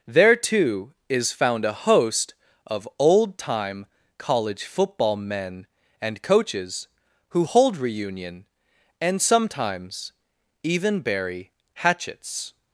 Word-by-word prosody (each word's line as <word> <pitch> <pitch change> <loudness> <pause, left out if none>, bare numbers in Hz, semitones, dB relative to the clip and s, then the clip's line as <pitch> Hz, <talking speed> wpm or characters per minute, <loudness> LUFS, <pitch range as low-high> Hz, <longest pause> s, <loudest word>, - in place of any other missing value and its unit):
There 220 - +8
too, 150 - 0 0.2
is 125 -4 +1
found 115 -2 0
a 105 - -1
host 115 - +3 0.3
of 105 -3 -7
old 190 +8 +5
time 100 -3 -5 0.3
college 105 -4 -2
football 190 - -1
men 100 -2 -8 0.3
and 110 -2 -5
coaches 190 - 0 0.4
who 175 -1 +1
hold 240 - +4
reunion 95 -6 -7 0.6
and 185 +3 0
sometimes 105 - 0 0.5
even 185 +5 0
bury 90 - -4 0.2
hatchets. 175 0 -2
115 Hz, 105 wpm, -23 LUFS, -, 0.6 s, There